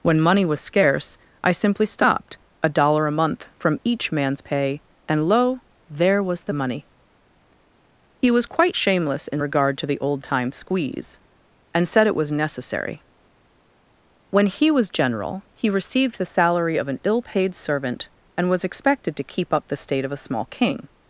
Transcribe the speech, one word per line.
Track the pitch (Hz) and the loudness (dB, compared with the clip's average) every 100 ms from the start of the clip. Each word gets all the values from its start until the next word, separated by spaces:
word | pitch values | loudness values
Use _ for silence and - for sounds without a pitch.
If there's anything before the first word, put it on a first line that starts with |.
When | 170 156 | 2 2
money | 160 202 | 4 2
was | 180 151 | 0 -2
scarce, | - 202 156 143 - - _ _ | -2 2 2 2 -6 -16 _ _
I | 180 | -2
simply | 180 208 196 214 | 2 0 0 -2
stopped | - 247 - - - _ _ | 2 2 2 -6 -20 _ _
a | 156 | 0
dollar | 147 147 151 151 | 2 4 4 2
a | |
month | 151 156 - - _ | 0 0 -2 -12 _
from | - 156 | -2 0
each | 240 233 - | -2 -4 -2
man's | 156 139 139 | -2 -2 -4
pay, | - 143 139 143 _ _ - | -4 -2 -2 -4 _ _ -2
and, | 156 160 | 0 2
lo, | 226 247 254 _ _ _ | 2 2 -2 _ _ _
there | 147 180 202 | 0 2 2
was | 190 175 | 0 -4
the | - | -4
money." | 147 131 117 _ _ _ _ _ _ _ _ _ _ _ _ _ _ | -4 -4 -6 _ _ _ _ _ _ _ _ _ _ _ _ _ _
He | 247 | 2
was | 240 240 | 2 0
quite | - 349 - | 0 0 2
shameless | - 185 156 139 - | 0 2 0 -4 -4
in | 151 | -4
regard | 143 147 139 139 | 0 2 2 0
to | 143 | -4
the | 143 | -2
old | 143 143 | -2 -4
time | - 135 123 | -2 -2 -2
"squeeze" | - - 190 143 - - - _ _ _ _ _ | -6 -6 -4 -2 -6 -12 -20 _ _ _ _ _
and | - 175 | -2 4
said | 220 220 | 4 4
it | - | 2
was | 147 147 | -2 -2
necessary. | 151 - - 80 - 151 _ _ _ _ _ _ _ _ _ _ _ _ _ | -2 -4 -6 -6 -6 -10 _ _ _ _ _ _ _ _ _ _ _ _ _
When | 202 202 | 2 2
he | - 311 | 2 2
was | 285 208 | 2 0
general | - 131 113 98 190 _ | 0 0 0 -4 -6 _
he | _ 214 196 | _ 0 0
received | - 262 262 - | 0 0 0 -2
the | 185 | -2
salary | - 170 175 165 160 | 2 4 4 0 0
of | 139 | -2
an | 131 | -2
ill | 196 233 | 0 -2
paid | - 202 190 175 | 0 -2 -2 -4
servant | - 143 135 123 - _ _ - | -4 -2 -2 -6 -10 _ _ -2
and | 180 | 0
was | 180 185 | 0 -2
expected | - 277 285 - 151 | 0 0 0 -2 -6
to | - | -6
keep | - 175 | -6 -2
up | 160 - | -2 -2
the | 143 | -8
state | - 135 | -4 -4
of | 135 | -4
a | 139 | -8
small | - 117 | -6 -6
king. | - - 226 - - _ | -6 -2 -2 -2 -12 _